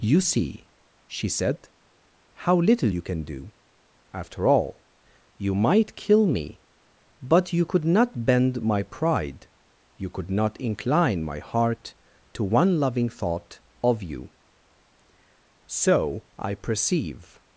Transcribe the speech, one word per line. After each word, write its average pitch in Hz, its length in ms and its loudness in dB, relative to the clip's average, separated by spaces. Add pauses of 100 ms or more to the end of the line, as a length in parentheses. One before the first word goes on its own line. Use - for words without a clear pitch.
"You 120 160 4
see," - 480 -2 (380)
she - 240 -6
said, - 400 -2 (640)
"how 180 260 2
little 175 300 4
you 87 140 0
can 80 240 -6
do, 69 260 -10 (640)
after 92 340 -4
all. 117 340 0 (560)
You 98 160 -2
might 151 440 2
kill 214 280 2
me, 92 360 -2 (600)
but 165 300 2
you 170 140 2
could 165 180 0
not 170 420 2
bend 127 360 2
my 107 200 2
pride; 98 680 -4 (480)
you 95 120 -6
could 90 220 -8
not 107 300 0
incline 120 640 0
my 76 160 -6
heart 117 560 -2 (380)
to 113 100 -4
one 151 360 2
loving 120 300 0
thought - 480 -6 (240)
of 117 220 0
you." 67 260 -10 (1400)
"So 101 560 0 (160)
I 101 160 -4
perceive. 104 840 -4 (180)